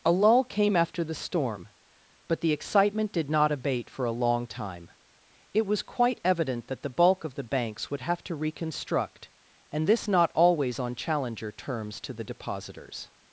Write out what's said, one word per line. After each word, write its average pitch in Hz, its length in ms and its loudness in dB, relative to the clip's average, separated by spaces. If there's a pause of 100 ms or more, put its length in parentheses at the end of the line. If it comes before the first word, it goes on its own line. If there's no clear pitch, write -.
A 170 80 4
lull 214 320 6
came 208 320 2
after 170 280 0
the 156 100 -4
storm, 120 560 -4 (580)
but 165 140 0
the 165 100 2
excitement 202 600 2
did 156 180 -2
not 151 220 4
abate 131 360 -2
for - 160 -6
a 120 160 -2
long 120 280 2
time. 90 420 -8 (640)
It 214 140 0
was 202 160 -2
quite 247 400 0
evident 139 480 0
that 131 140 -6
the 131 120 -6
bulk 180 300 4
of 139 100 -6
the 139 80 -6
banks 117 480 -4
would 147 100 -4
have 170 240 -4
to 160 120 -6
reconstruct, 156 920 -4 (440)
and 156 160 0
this 226 180 2
not 180 280 4
always 151 440 2
on 123 160 -2
challenger 120 560 -4
terms 110 500 -6
to - 120 -10
the 110 120 -8
depositors. - 840 -10 (220)